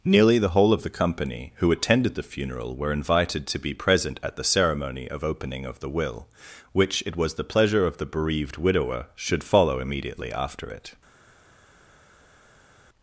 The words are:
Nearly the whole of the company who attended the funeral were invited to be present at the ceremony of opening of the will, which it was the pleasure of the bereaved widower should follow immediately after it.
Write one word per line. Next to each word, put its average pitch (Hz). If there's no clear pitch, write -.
Nearly 107
the 101
whole 98
of -
the -
company 67
who 85
attended 113
the 76
funeral 64
were 71
invited 78
to -
be 69
present 80
at -
the -
ceremony 71
of 73
opening 67
of 64
the 69
will, 69
which 95
it 82
was 80
the -
pleasure 107
of 82
the -
bereaved 78
widower 76
should -
follow 80
immediately 67
after 65
it. -